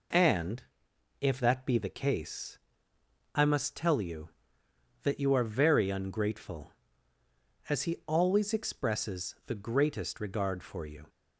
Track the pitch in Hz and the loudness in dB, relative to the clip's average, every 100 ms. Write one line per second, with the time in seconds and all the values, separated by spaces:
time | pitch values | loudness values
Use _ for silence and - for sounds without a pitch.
0 | _ 175 175 92 85 120 - _ _ _ | _ 4 4 4 0 -6 -10 _ _ _
1 | _ _ 139 127 120 123 131 117 101 - | _ _ -2 4 2 2 0 0 0 -4
2 | 139 98 78 - - - _ _ _ _ | -2 -2 -4 -12 -14 -16 _ _ _ _
3 | _ _ _ - 147 147 - - 170 139 | _ _ _ 0 2 2 -2 -2 0 0
4 | 90 80 80 _ _ _ _ _ _ _ | -2 -6 -10 _ _ _ _ _ _ _
5 | 139 - 139 135 113 107 156 139 95 98 | -2 0 2 2 2 2 4 4 2 -2
6 | 95 101 104 110 - 82 73 _ _ _ | -4 -2 -2 -2 -8 -10 -12 _ _ _
7 | _ _ _ _ _ _ - 147 - 165 | _ _ _ _ _ _ -6 -4 -2 -6
8 | - 160 180 202 202 214 - - 117 107 | 0 2 4 2 2 -2 -4 -4 -2 -2
9 | - 92 - - - 107 104 123 151 113 | -4 -6 -8 -12 -8 -6 0 2 2 0
10 | 87 - 104 104 98 92 - 90 78 73 | -8 -6 -6 -2 -2 -2 -6 -8 -8 -10
11 | 78 _ _ | -16 _ _